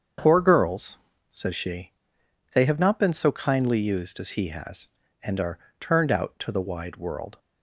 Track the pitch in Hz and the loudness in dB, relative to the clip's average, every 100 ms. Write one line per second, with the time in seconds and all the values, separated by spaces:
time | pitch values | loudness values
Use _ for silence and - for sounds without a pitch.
0 | _ - 156 170 180 160 85 95 - - | _ 2 4 6 6 4 4 -2 -8 -10
1 | _ _ _ - 98 90 92 87 92 _ | _ _ _ -4 -4 -4 -6 -8 -12 _
2 | _ _ _ _ _ 131 131 151 185 214 | _ _ _ _ _ 2 2 2 0 2
3 | 190 - 151 - - 135 127 113 104 95 | 2 4 2 0 -2 0 2 0 0 -2
4 | 87 - 101 - 90 80 - 95 - _ | -4 -6 -4 -4 -4 -6 -8 -8 -8 _
5 | _ _ - 98 87 85 _ _ - 165 | _ _ -4 -2 -4 -6 _ _ 0 2
6 | 156 95 95 _ - 98 92 87 87 90 | 2 0 -2 _ -6 -4 -4 -6 -8 -8
7 | 87 76 82 - _ _ | -8 -6 -10 -16 _ _